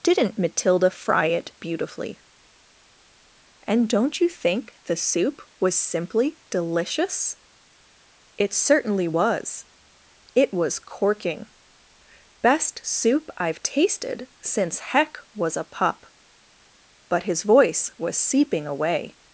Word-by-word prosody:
"Didn't 350 - +2
Matilda 180 +1 +3
fry 160 - +1
it 170 +1 -2
beautifully! 165 0 -7 1.5
And 225 +3 +2
don't 240 - +1
you 345 - +5
think 240 - -3
the 170 - -1
soup 175 - 0 0.2
was 185 -1 +2
simply 225 - 0
delicious?" 175 - -1 1.0
"It 205 -1 0
certainly 205 - +3
was! 170 +8 -1 0.7
It 265 +2 +4
was 175 -3 -1
corking! 210 +1 -2 1.0
Best - - +3
soup 280 +7 +1
I've 165 -3 -3
tasted 390 - 0
since 190 -7 -1
Heck 305 +3 +1 0.2
was - - -2
a - - -3
pup!" - - -2 1.0
But 175 0 +1
his 175 -2 -1
voice 215 +7 +5
was - - -3
seeping 275 - +2
away. 150 +4 -3
205 Hz, 110 wpm, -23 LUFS, 170-275 Hz, 1.5 s, you